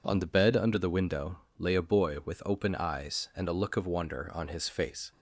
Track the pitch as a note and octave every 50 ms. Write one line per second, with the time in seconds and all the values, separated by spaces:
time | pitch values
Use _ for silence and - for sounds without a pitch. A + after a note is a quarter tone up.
0 | - - G2+ F#2+ F#2 D#2 - F#2+ G2 A2+ A#2+ A#2 G#2+ A#2 G#2+ G2+ F#2 F2+ E2+ F#2+
1 | F#2 E2+ E2 C#2+ C#2+ F2+ F#2 - - _ _ - F2 F2+ F#2 F#2 E2+ - G#2 G2+
2 | F#2 D#2 D2 C#2+ C#2+ - G2+ - - - G2+ - - G2+ F2+ C2 E2 E2 D2 C#2
3 | C#2+ D2 - - - - _ - F#2 F2 E2+ F#2 G2 - - A2 F2+ F#2 F2 F2
4 | E2+ D2+ D2 C2+ - - - E2+ E2 D2 D2+ E2 - - - - E2 - - -
5 | - - _ _